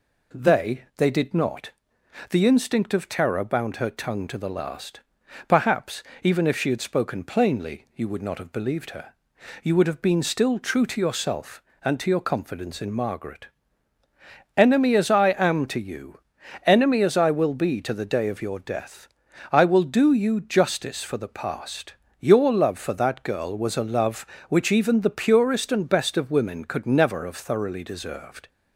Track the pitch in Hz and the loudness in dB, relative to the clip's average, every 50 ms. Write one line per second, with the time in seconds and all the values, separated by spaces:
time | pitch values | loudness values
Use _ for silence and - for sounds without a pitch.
0 | _ _ _ _ _ _ - 131 120 175 165 107 85 104 127 - - _ _ - | _ _ _ _ _ _ -16 0 4 4 4 4 2 -4 -6 -6 -10 _ _ 0
1 | 147 139 127 151 143 - - 170 151 95 67 - - - _ _ _ _ _ _ | 0 2 2 0 -2 0 0 0 0 0 -2 -8 -16 -20 _ _ _ _ _ _
2 | _ _ - - - _ - 180 185 240 262 247 - - - 226 196 - - 185 | _ _ -20 -20 -10 _ 0 4 6 6 6 4 2 0 -2 -2 0 0 -2 -4
3 | - _ - - 160 123 90 92 101 107 - 120 117 113 - - 131 110 - - | -4 _ -2 0 0 0 0 -2 -2 -2 -2 -2 -2 -4 -4 -4 -6 -6 -6 -6
4 | - 127 110 101 95 90 - 104 101 95 92 90 71 69 67 - - - - - | -8 -6 -4 -6 -6 -8 -8 -8 -8 -8 -6 -6 -8 -8 -10 -12 -16 -18 -18 -20
5 | _ _ _ _ _ _ - - - _ 175 156 - 226 185 - _ - - - | _ _ _ _ _ _ -20 -20 0 _ 2 4 4 2 0 -2 _ -14 -16 -16
6 | - - - - - 180 180 175 170 156 139 - - 143 123 113 - - - 139 | -16 -20 -20 -2 0 0 2 4 2 2 0 0 -2 -2 -2 -2 -4 -2 -2 -2
7 | 113 - - 95 87 - - 220 247 208 143 101 82 80 73 - _ _ _ - | -2 -2 -6 -10 -10 -4 0 2 2 2 2 -2 -4 -8 -10 -12 _ _ _ -6
8 | 113 104 101 98 95 101 87 - 95 90 - 110 107 123 151 165 - - - 76 | -6 -4 -4 -6 -4 -6 -6 -6 -10 -10 -8 -6 -4 -4 -4 -6 -8 -10 -14 -16
9 | - - _ _ _ _ _ _ - - - - _ 165 165 180 185 165 160 - | -16 -16 _ _ _ _ _ _ -20 -20 -20 -6 _ 0 2 4 2 2 0 0
10 | - 185 175 170 156 - - - 226 262 247 202 - - - 254 247 - - 220 | 0 2 2 2 0 -2 0 2 2 2 2 -2 -4 -2 0 0 0 0 0 -2
11 | 185 160 127 - - 147 107 73 - - - - _ _ _ _ - 131 147 131 | -2 -2 -2 -2 -4 -4 -4 -4 -8 -14 -20 -20 _ _ _ _ -2 -2 -2 -2
12 | - 185 185 175 175 - 143 110 - - 101 87 90 90 85 - 110 101 104 117 | 0 0 0 0 0 -2 -2 -2 -4 -8 -10 -10 -10 -10 -8 -8 -8 -6 -4 -4
13 | 123 117 92 80 78 76 73 _ - - _ _ _ _ _ _ _ _ _ _ | -4 -4 -6 -8 -10 -14 -14 _ -20 -20 _ _ _ _ _ _ _ _ _ _
14 | _ _ _ _ - - - - _ _ _ - 214 247 269 277 262 254 233 208 | _ _ _ _ -20 -20 -20 -20 _ _ _ 6 6 6 6 4 4 4 4 2
15 | 175 - 220 202 202 196 180 - 190 175 165 156 139 123 - 123 104 95 85 71 | 4 4 4 4 4 4 2 2 0 2 2 0 -2 -2 -4 -8 -6 -8 -12 -12
16 | 69 67 - - _ _ _ _ - - - - _ 165 190 226 262 277 254 226 | -12 -16 -18 -20 _ _ _ _ -20 -20 -20 -2 _ 6 6 6 6 4 2 2
17 | 202 175 - 180 170 160 151 151 160 151 139 127 165 175 135 104 - - 113 104 | 2 2 2 2 2 2 2 2 0 0 0 -2 -2 -2 -2 -2 -4 -6 -6 -6
18 | 107 101 - 123 110 107 101 - 110 101 98 95 - - 98 69 - - - - | -2 -2 0 0 0 -2 -4 -6 -6 -8 -8 -8 -8 -8 -8 -8 -8 -12 -20 -20
19 | - _ _ _ _ _ _ - - - - 143 175 175 180 185 180 139 131 226 | -20 _ _ _ _ _ _ -20 -8 2 4 4 6 6 4 2 2 2 2 4
20 | 277 302 285 226 196 220 220 208 - - - 185 175 - - - - 131 - - | 4 4 4 2 2 0 -2 -2 -4 0 2 2 2 2 0 -8 -10 -10 -10 -12
21 | - - - 110 104 - _ - - 104 82 - - - - - - - - _ | -10 -8 -8 -8 -8 -10 _ -8 -6 -6 -6 -8 -10 -14 -14 -14 -16 -18 -20 _
22 | _ _ _ _ - 135 196 247 285 285 233 202 156 117 95 - - - 104 95 | _ _ _ _ 6 6 6 8 8 2 2 2 2 0 0 -4 -6 -6 -2 0
23 | 120 131 131 - _ - 104 85 82 87 101 104 113 113 - 131 113 110 117 120 | 0 -2 -2 -4 _ -6 -6 -4 -6 -6 -4 -4 -4 -4 -2 -4 -4 -2 0 0
24 | 113 113 113 - - - - - - _ 151 170 - - 196 226 208 220 233 220 | 0 0 -2 -6 -16 -18 -20 -20 -6 _ 0 0 2 2 2 2 2 2 0 2
25 | 196 208 - - - 220 220 226 240 262 269 - - - 254 214 175 135 196 170 | 2 0 -4 -2 2 4 4 4 4 2 0 -4 -2 -2 -2 -2 2 2 0 0
26 | - - - 170 139 127 147 147 120 95 87 82 80 - - 135 107 120 127 151 | 0 -2 -4 -4 -4 0 0 0 0 0 -6 -10 -10 -6 -6 -6 -2 0 4 4
27 | 160 123 101 82 82 90 87 - - - 120 110 107 95 90 92 90 87 98 87 | 4 2 2 -6 -8 -8 -10 -12 -6 -6 -4 -4 -2 -4 -6 -8 -10 -10 -10 -10
28 | - 87 73 - - - - - - _ _ _ _ _ _ | -8 -10 -10 -10 -14 -18 -20 -20 -20 _ _ _ _ _ _